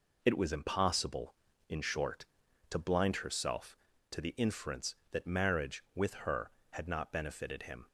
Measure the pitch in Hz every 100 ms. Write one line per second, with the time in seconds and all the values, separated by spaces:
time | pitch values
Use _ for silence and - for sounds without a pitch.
0 | _ _ 127 107 87 76 - - 95 -
1 | 71 65 60 _ _ _ _ 80 - 76
2 | 69 - - _ _ _ _ 87 80 90
3 | 98 92 76 - 71 60 - - _ _
4 | _ - 85 - 113 - - 65 - -
5 | _ - - 90 95 85 69 - _ -
6 | 98 - - 65 55 _ _ - 85 80
7 | 76 80 76 - 69 67 - 62 -